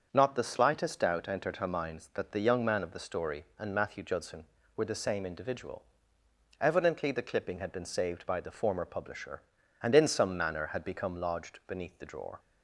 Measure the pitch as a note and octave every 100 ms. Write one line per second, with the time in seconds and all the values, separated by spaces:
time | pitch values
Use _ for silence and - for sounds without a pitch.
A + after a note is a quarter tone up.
0 | _ C3 C#3 B2 A2+ - B2+ D3+ D#3+ -
1 | F#2 E2+ - G2 F#2+ - F#2 F2+ E2 D#2+
2 | - - - G#2 G#2+ B2 A#2 G#2+ F2 -
3 | - F#2+ D#2+ D2 - - G#2+ G2 G#2 -
4 | F2 F2+ - D#2+ D#2+ _ _ - G#2+ A2
5 | B2 G2+ F#2 F2 G#2+ B2+ D2 - _ _
6 | _ _ _ _ _ _ D3+ E3+ E3+ D#3
7 | D3 B2 - A#2+ - F2+ F#2 F#2 E2+ -
8 | F2+ F2 - F2+ E2 - A2 F#2 E2+ F#2+
9 | D2+ - C2 C#2 _ _ _ _ A#2+ C#3
10 | D#3 - G2 F2+ D#2+ D#2 D#2 F#2 F2+ F2+
11 | G2 F2 F2 E2+ - - - F#2 E2+ _
12 | D2+ C2 G1+ - _ _